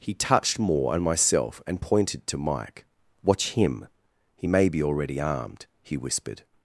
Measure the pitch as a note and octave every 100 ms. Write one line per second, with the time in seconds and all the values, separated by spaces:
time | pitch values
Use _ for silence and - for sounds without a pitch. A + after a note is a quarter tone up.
0 | - G2 - C3 - - G2+ D2 B1+ E2
1 | E2+ E2 - D#2+ A#1+ - - F2+ - G#2
2 | G2 C#2 - C#2+ D2+ C2+ G#1 - _ _
3 | _ _ F#2+ G2 - A#2 F2+ A1+ - _
4 | _ _ _ _ E2+ F#2 F#2+ D#2 D2 D2
5 | C#2 C#2 D2+ C#2 G#1+ - - _ - C#2+
6 | C2 - - G#1 _ _